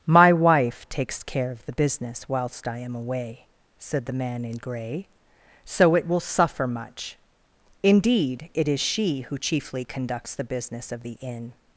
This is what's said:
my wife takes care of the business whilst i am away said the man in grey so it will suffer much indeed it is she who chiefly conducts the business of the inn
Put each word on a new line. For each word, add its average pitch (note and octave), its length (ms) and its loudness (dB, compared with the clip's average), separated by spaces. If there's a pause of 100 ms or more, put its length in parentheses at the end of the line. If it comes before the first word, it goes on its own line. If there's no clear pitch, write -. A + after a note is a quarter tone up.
my F3 280 8
wife D#3+ 560 4
takes - 340 -6
care B2+ 280 -4
of A#2 140 -14
the B2+ 80 -8
business B2 560 -2
whilst B2+ 380 -4
i A#2 120 -6
am B2 180 -8
away A#2+ 500 -6 (320)
said C3 280 -4
the C3+ 60 -6
man B2 320 -4
in A#2 120 -6
grey A#2+ 520 -8 (560)
so E3+ 300 6
it E3 140 2
will F3 120 2
suffer - 460 0
much A#2 520 -8 (640)
indeed G3 720 4
it D3+ 140 0
is C#3+ 120 0
she D#3+ 420 -2
who C#3 160 -10
chiefly C3+ 460 -4
conducts B2 500 -6
the C#3 100 -6
business A#2+ 480 -8
of A#2+ 120 -8
the A#2+ 180 -10
inn A#2 340 -10 (220)